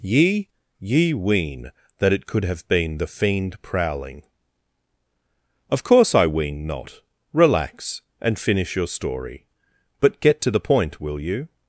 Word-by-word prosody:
"Ye... 175 - +3 0.3
ye 155 - +2
ween 85 - -2 0.3
that 95 -1 +4
it 100 - 0
could 110 -2 -2
have 90 -2 -5
been 80 -3 0
the - - -3
fiend 95 -2 -2
prowling?" 75 -7 -5 1.5
"Of - - -1
course 245 -3 +6
I - - +7
ween 75 -1 -3
not! 70 -5 -9 0.3
Relax, - - +2 0.2
and 110 -3 -1
finish 95 -3 -1
your 90 -2 -1
story. 65 -6 -7 0.5
But 140 - +3
get 150 0 +5
to 125 - +1
the 110 - +1
point, - - 0
will 75 -1 -6
you?" 100 - -5
95 Hz, 145 wpm, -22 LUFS, 80-115 Hz, 1.5 s, I